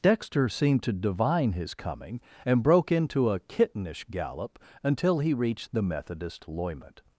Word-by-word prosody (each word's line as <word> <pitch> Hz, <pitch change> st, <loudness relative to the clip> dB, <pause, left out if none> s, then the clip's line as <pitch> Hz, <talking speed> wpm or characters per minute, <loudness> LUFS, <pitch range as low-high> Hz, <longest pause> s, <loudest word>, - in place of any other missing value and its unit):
Dexter 175 Hz, -, +3 dB
seemed 135 Hz, +3 st, +3 dB
to 120 Hz, -, -1 dB
divine 110 Hz, -, +1 dB
his 85 Hz, -3 st, -6 dB
coming 120 Hz, +5 st, -9 dB, 0.2 s
and 125 Hz, -2 st, +4 dB
broke 165 Hz, +2 st, +6 dB
into 150 Hz, -8 st, +2 dB
a 95 Hz, -, -1 dB
kittenish 95 Hz, -, -2 dB
gallop -, -, -7 dB, 0.2 s
until 150 Hz, +5 st, +2 dB
he 155 Hz, +2 st, +2 dB
reached 120 Hz, -4 st, -3 dB
the 115 Hz, -, +1 dB
Methodist 85 Hz, -2 st, -6 dB
Loyment. 85 Hz, -2 st, -8 dB
120 Hz, 150 wpm, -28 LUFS, 90-150 Hz, 0.2 s, broke